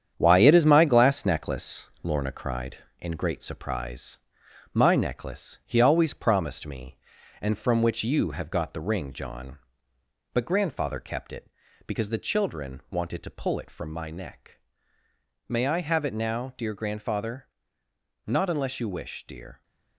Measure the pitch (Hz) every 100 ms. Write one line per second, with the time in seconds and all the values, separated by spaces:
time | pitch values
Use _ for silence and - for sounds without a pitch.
0 | _ _ 85 92 120 170 151 151 165 120
1 | 127 135 98 80 - 67 - - - _
2 | 85 76 67 - 71 64 64 - _ _
3 | 85 80 90 71 - 73 - 62 60 62
4 | - - _ _ _ - - 110 139 175
5 | 82 64 69 64 - - _ 117 123 165
6 | 160 - - 98 78 - 78 67 64 -
7 | _ - - - 107 104 127 117 117 -
8 | 113 151 90 73 80 90 78 80 82 107
9 | 69 65 65 57 65 67 _ _ _ _
10 | _ _ _ 127 117 190 185 - 73 67
11 | - 65 - 62 _ _ _ _ - 107
12 | 104 110 - 214 190 78 69 65 _ 87
13 | 87 87 - - 185 107 69 - 78 80
14 | 80 82 90 - - _ _ _ _ _
15 | _ _ _ _ _ 120 127 170 151 160
16 | 143 110 113 117 131 - 110 101 107 107
17 | - 104 110 127 _ _ _ _ _ _
18 | _ _ - 135 185 156 131 - 113 90
19 | - - - 64 57 - _ _ _